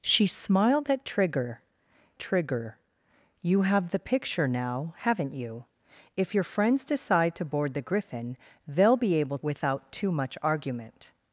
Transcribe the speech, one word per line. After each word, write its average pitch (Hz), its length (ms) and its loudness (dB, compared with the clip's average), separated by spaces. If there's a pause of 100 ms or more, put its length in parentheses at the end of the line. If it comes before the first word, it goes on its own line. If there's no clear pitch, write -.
She - 240 2
smiled 220 640 2
at 269 160 0
Trigger 139 560 -2 (580)
Trigger. 131 600 -2 (640)
"You 190 200 2
have 190 280 0
the 196 80 -2
picture 247 500 -2
now, 123 500 -2
haven't 175 360 -2
you? 117 300 -8 (520)
If 185 180 -2
your 196 100 2
friends 240 400 2
decide 170 520 2
to 185 80 -4
board 147 300 -2
the 143 80 -2
Griffin, 123 540 -4 (300)
they'll 190 300 4
be 214 180 2
able 143 280 0
without 143 500 -2
too - 200 -2
much 139 300 -2
argument. 139 680 -4 (220)